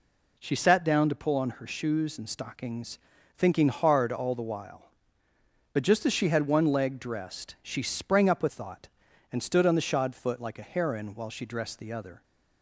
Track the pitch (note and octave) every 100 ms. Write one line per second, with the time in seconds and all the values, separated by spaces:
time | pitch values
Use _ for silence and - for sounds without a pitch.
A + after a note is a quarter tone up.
0 | _ _ _ _ - C3+ F3+ F3+ E3 D3+
1 | D3+ C#3+ D#3 C#3 B2+ - A2+ - D#3 D#3
2 | D#3 - A2 - A#2 - B2+ A#2 A#2 -
3 | _ _ _ - F3+ E3 D3 - D#3+ C#3+
4 | A#2+ A#2+ B2+ A#2+ A2+ G#2 F#2+ - _ _
5 | _ _ _ _ _ _ _ C#3+ C3+ A3
6 | - - E3 D#3 C#3+ D3+ D#3+ C#3 C3+ C3
7 | A#2+ A2 F#2 - - - - - - -
8 | - G3 G3 E3+ D3+ - G2 F2+ - _
9 | _ _ _ A#2+ - F3+ F3+ E3 - C#3
10 | C3 B2+ B2+ A#2+ A#2 A2+ A2 F3+ E3 A2
11 | G#2+ G#2 A2+ - A2 A#2 A2 - A2 A2+
12 | F#2+ E2+ _ _ _ _